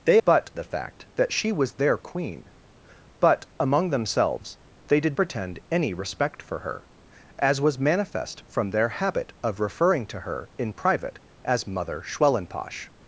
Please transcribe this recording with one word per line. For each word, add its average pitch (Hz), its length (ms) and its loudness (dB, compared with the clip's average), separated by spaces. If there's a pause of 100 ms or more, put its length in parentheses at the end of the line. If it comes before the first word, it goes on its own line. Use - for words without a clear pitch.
They 196 180 8
but - 320 4
the 85 80 -8
fact - 540 -8
that - 160 2
she - 180 0
was 143 240 0
their 139 240 2
Queen, 117 500 -8 (720)
but, - 280 4 (120)
among 151 320 2
themselves, 104 680 -2 (300)
they 147 140 4
did 147 180 0
pretend 101 420 -4 (120)
any 160 220 0
respect 95 500 -4
for - 180 -8
her, - 280 -10 (520)
as 135 200 2
was 143 180 2
manifest 147 680 -2
from 104 240 -2
their 107 180 2
habit - 440 -4 (100)
of 104 160 -2
referring 123 500 0
to 87 120 -10
her 80 380 -8
in 110 160 -4
private - 440 -2 (260)
as 123 220 0
"Mother 87 360 -4
Schwellenposch!" - 880 -2 (160)